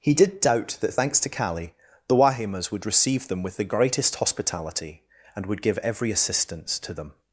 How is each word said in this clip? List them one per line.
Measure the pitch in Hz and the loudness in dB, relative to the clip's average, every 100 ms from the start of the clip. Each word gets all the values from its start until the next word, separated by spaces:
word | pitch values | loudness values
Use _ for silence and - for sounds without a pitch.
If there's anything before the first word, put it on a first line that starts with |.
He | - | 4
did | 147 196 196 | 6 6 6
doubt | 143 117 107 - | 2 2 -2 -4
that, | - | -2
thanks | - 139 143 | 0 0 0
to | 135 | -2
Kali, | - 104 85 85 _ _ _ - | -4 -4 -4 -8 _ _ _ 2
the | |
Wahimas | 127 139 127 107 95 87 | 6 6 4 -4 -4 -6
would | 101 | -6
receive | 107 - - 135 - | 0 0 2 0 -2
them | 92 | -4
with | 92 - | -4 -4
the | |
greatest | 98 107 127 127 - | -4 2 2 2 -2
hospitality | - - - - 87 80 - 78 78 _ _ - | 0 -2 -2 -4 -4 -6 -8 -8 -14 _ _ -14
and | - | -10
would | 95 101 | -6 0
give | 113 98 | 0 0
every | 110 110 120 | -4 -2 -2
assistance | 104 - 95 - 82 - - | 0 0 -2 -4 -6 -8 -8
to | - | -8
them. | 82 76 - _ | -10 -12 -16 _